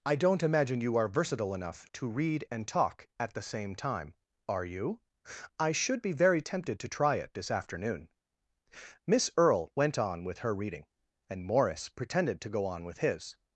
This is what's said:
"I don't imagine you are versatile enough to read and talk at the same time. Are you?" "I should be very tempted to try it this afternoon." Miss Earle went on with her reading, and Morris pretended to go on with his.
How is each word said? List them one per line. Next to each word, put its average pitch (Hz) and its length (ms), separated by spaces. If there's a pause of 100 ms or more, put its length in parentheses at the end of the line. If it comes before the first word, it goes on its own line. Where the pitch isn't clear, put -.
"I 147 120
don't 180 260
imagine 147 400
you 117 160
are 113 100
versatile 110 460
enough 87 380
to - 180
read 151 400
and 113 180
talk - 400 (120)
at 117 160
the 104 80
same 101 320
time. 95 400 (340)
Are 92 160
you?" 98 340 (600)
"I 156 140
should 247 280
be 196 100
very 170 300
tempted 135 380
to - 80
try 143 300
it 71 180
this - 160
afternoon." 92 580 (960)
Miss - 320
Earle 123 380
went 143 240
on 90 240
with 90 160
her 113 160
reading, 95 320 (420)
and 95 160
Morris 104 420
pretended 147 540
to 110 80
go 104 160
on 87 180
with 87 140
his. 104 400 (180)